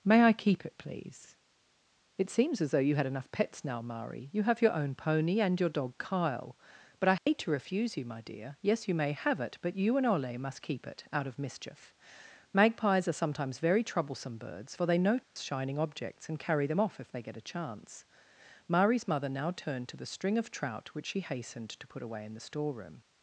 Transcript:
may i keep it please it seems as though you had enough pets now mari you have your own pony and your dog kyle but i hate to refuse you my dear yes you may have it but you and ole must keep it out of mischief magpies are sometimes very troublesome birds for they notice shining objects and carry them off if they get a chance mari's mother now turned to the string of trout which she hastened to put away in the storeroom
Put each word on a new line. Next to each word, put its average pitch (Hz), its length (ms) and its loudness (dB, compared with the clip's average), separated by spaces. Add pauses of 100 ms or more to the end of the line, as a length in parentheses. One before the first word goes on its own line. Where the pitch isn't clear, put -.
may 226 200 10
i 226 100 10
keep 208 320 2
it - 140 -10
please - 580 -12 (800)
it 190 100 0
seems 277 320 2
as 151 120 2
though 151 80 6
you 139 160 4
had 143 100 4
enough 131 240 -4
pets - 340 -2
now 120 200 -4
mari 117 480 -8
you 208 100 0
have 220 180 2
your 226 140 6
own 143 220 0
pony 160 440 2
and 180 200 4
your 175 100 2
dog 135 300 -4
kyle 165 580 -2 (420)
but 185 80 4
i 190 60 6
hate 294 260 2
to - 120 -2
refuse 190 440 -2
you 143 80 -4
my 117 180 -8
dear 110 420 -12
yes 214 240 2
you 180 80 2
may 147 160 2
have 202 280 0
it - 220 -4
but 175 160 -2
you 214 200 2
and 262 100 2
ole 131 320 2
must 135 240 -6
keep 131 240 -4
it - 160 -12 (100)
out 143 140 -2
of 123 100 -8
mischief - 560 -10 (580)
magpies 196 560 4
are 170 60 0
sometimes 143 460 -2
very 185 240 2
troublesome 139 560 -4
birds 110 360 -10
for 180 120 -2
they 175 140 4
notice 208 420 0
shining 135 360 -4
objects 147 520 -6
and 156 100 -4
carry 147 260 2
them 156 140 0
off 208 220 -2
if - 100 -14
they 123 100 -8
get 110 160 -12
a 110 40 -12
chance - 640 -10 (640)
mari's 202 380 4
mother 143 220 0
now 135 220 -2
turned 131 380 -6
to - 80 -14
the 135 80 -8
string 202 320 -2
of 233 120 -2
trout - 460 -6
which 151 120 -8
she - 120 -4
hastened 120 520 -6
to - 160 -14
put 127 160 -12
away 113 200 -8
in 107 120 -10
the 110 100 -14
storeroom 123 580 -6 (200)